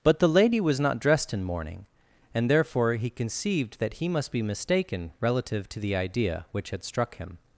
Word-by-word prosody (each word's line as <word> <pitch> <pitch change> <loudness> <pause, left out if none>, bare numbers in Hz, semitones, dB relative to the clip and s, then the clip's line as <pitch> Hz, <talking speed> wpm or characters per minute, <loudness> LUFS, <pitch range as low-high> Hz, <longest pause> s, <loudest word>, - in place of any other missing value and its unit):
But 155 +1 +6
the 175 - +6
lady 220 +7 +6
was 150 -8 +2
not 140 -4 +1
dressed 145 +1 +3
in 100 -3 -3
mourning; 85 +1 -7 0.5
and 115 +2 +1
therefore 130 -6 +4
he 120 +2 -3
conceived 125 - -3
that 110 -1 -2
he 165 - -3
must 150 -5 -2
be 120 - -1
mistaken 105 - -2
relative 115 -4 -1
to - - -9
the 100 -2 -2
idea 95 -2 -2
which 100 - -6
had 95 -1 -7
struck 120 +2 -3
him. 90 -1 -12
115 Hz, 200 wpm, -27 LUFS, 100-150 Hz, 0.5 s, But